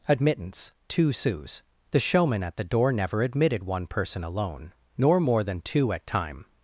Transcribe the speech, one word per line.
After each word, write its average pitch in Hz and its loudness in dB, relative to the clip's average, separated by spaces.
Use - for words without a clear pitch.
Admittance, 135 0
two 160 2
sous." 82 -4
The 143 4
showman 139 2
at 87 -6
the 110 -6
door 120 2
never 107 0
admitted 127 0
one 92 -4
person 90 -4
alone, 85 -6
nor 156 4
more 120 2
than 92 -4
two 135 0
at 80 -6
time. 78 -4